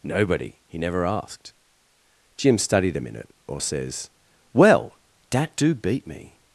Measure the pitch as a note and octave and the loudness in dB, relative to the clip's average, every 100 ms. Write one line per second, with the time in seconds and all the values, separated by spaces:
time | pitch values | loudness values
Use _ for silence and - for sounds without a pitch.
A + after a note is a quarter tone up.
0 | D2+ G2 G2+ D#2 A#1+ - _ E2 E2+ F2+ | -4 -2 0 -2 -4 -14 _ -6 -4 -2
1 | F2 G2+ - - - _ _ _ _ _ | -2 -4 -8 -18 -20 _ _ _ _ _
2 | _ _ _ - C#3 A2+ - G2+ F#2 D2+ | _ _ _ 0 2 4 2 2 0 -4
3 | B1 A1 - _ - C#2+ - D2 C2 - | -8 -12 -18 _ -12 -8 -6 -6 -6 -10
4 | - _ _ _ _ A2+ G3+ - - _ | -14 _ _ _ _ 6 8 6 0 _
5 | _ _ _ B2 D#3+ - D3+ C3+ F2+ B2 | _ _ _ -4 -2 0 0 0 -2 -4
6 | - C#2+ - _ _ | -6 -16 -18 _ _